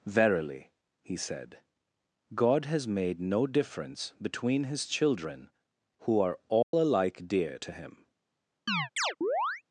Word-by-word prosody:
"Verily," 100 - +2 0.3
he - - -7
said, - - -7 0.7
"God 130 +5 +4
has 150 -4 -1
made 90 -4 -1
no 100 +7 +2
difference 140 +1 -3
between 130 +4 -1
his 140 0 -3
children, 125 - -1 0.5
who 110 -2 +4
are 90 -3 +1
all 120 +9 +3
alike 95 - +2
dear 95 0 -1
to - - -10
Him." - - -16
110 Hz, 110 wpm, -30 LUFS, 95-140 Hz, 0.7 s, God